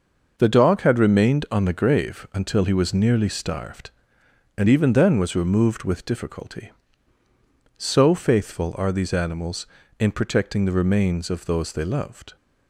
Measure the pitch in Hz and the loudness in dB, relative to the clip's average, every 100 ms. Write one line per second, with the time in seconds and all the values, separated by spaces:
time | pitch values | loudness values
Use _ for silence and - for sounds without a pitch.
0 | _ _ _ _ 117 120 135 202 156 120 | _ _ _ _ 2 4 4 4 2 4
1 | 107 101 110 147 - 107 92 87 107 135 | 4 4 4 2 -2 -2 -2 0 0 0
2 | 60 - - 98 92 110 92 92 90 95 | -2 -12 -10 -8 -2 0 0 0 0 0
3 | 110 120 104 - - 69 58 - - _ | 2 2 -2 -4 -8 -8 -12 -18 -20 _
4 | _ _ _ _ _ - 101 139 147 117 | _ _ _ _ _ 0 2 4 4 4
5 | 190 123 90 92 87 104 113 110 95 87 | 4 2 0 -2 0 2 0 -2 -6 -6
6 | - 117 - - - - - _ _ _ | -6 -8 -8 -14 -14 -16 -18 _ _ _
7 | _ _ _ _ _ _ _ _ - - | _ _ _ _ _ _ _ _ -2 2
8 | 143 175 - 110 - - 85 - 95 95 | 4 2 2 0 0 -8 -8 -4 -4 -2
9 | 90 90 85 82 85 85 - _ _ _ | -2 -2 -4 -6 -8 -10 -14 _ _ _
10 | 107 - 113 113 - 107 95 90 90 101 | -2 -2 0 0 0 -2 0 2 2 2
11 | 95 87 85 90 - 82 78 - 82 135 | 0 -2 -6 -8 -4 -4 -4 -6 -4 -6
12 | - - - _ _ _ | -8 -14 -20 _ _ _